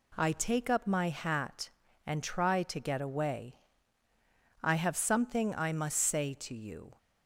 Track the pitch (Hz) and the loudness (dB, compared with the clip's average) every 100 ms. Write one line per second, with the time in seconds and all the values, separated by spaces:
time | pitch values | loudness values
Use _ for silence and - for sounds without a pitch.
0 | _ - 160 160 - 240 240 240 202 185 | _ 0 0 2 2 2 2 0 2 2
1 | 175 147 170 151 131 - - _ _ _ | 2 0 0 0 -2 -8 -12 _ _ _
2 | - 151 - - 180 185 170 156 139 135 | -4 -4 -2 0 2 2 0 -4 -2 -2
3 | 139 139 151 117 117 - _ _ _ _ | -2 0 0 -2 -8 -16 _ _ _ _
4 | _ _ _ _ _ _ 165 160 175 147 | _ _ _ _ _ _ 0 2 2 0
5 | - 220 240 233 220 - 160 160 151 - | 2 2 4 0 0 0 -2 -2 -2 0
6 | - 156 143 135 - 117 107 82 - - | 2 2 0 -4 -8 -8 -8 -10 -12 -20
7 | _ _ | _ _